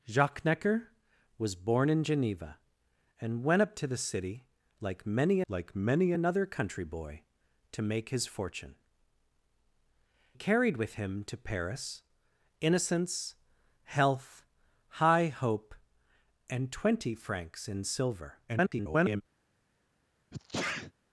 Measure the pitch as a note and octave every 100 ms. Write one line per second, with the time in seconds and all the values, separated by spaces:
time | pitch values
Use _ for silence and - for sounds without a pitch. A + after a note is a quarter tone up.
0 | - A2 C#3+ - D#3 D#3 G3+ A3 A#3 _
1 | _ _ _ - A2 F2+ F#2+ A#2+ C#3+ D#3
2 | D3+ D3+ A#2 F#2 D#2 - _ _ _ _
3 | _ _ A2+ A#2 C3+ F3+ G#3+ - C#3+ B2
4 | - G2+ F#2 A#2 _ _ _ _ G2+ F#2
5 | G#2 A2 D#3+ G3 F#3 F#2 - G2+ G#2 D3
6 | F#3 E3+ E3+ F#3 F#3+ - G#2 - E2 E2
7 | D#2 D2+ _ _ _ _ _ - G#2+ A2
8 | A2 B2+ - - G2+ - C#2 - _ _
9 | _ _ _ _ _ _ _ _ _ _
10 | _ _ _ C3 F3+ A3+ B3 C3 A2 -
11 | G2 G2 G2+ - - F#2+ F2 C3 - -
12 | _ _ _ _ _ _ D#3 F3 - E3+
13 | F3 - - - _ _ _ _ - C#3+
14 | C#3 C3 - - _ _ _ _ _ -
15 | D#3+ E3 E3 B2+ B2 G#2+ - - _ _
16 | _ _ _ _ - B2+ C3 - G#3 A3+
17 | B2 G#2+ - F#2+ E2 - - G2 G2 -
18 | B2+ G2 D2 - - A2+ F#3 - G#2 C#3+
19 | E3+ G#2 - _ _ _ _ _ _ _
20 | _ _ _ - _ - - - - _
21 | _